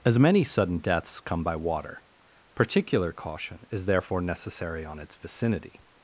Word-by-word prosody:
As 120 -1 +6
many 170 +9 +8
sudden 95 - +1
deaths 85 -1 0
come 85 -1 -3
by 85 0 -1
water, 80 0 -4 0.5
particular - - +2
caution - - -9
is 100 -4 -5
therefore 95 -2 +1
necessary 85 -2 -5
on 75 0 -12
its 75 - -13
vicinity. 110 -7 -3
90 Hz, 150 wpm, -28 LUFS, 80-105 Hz, 0.5 s, many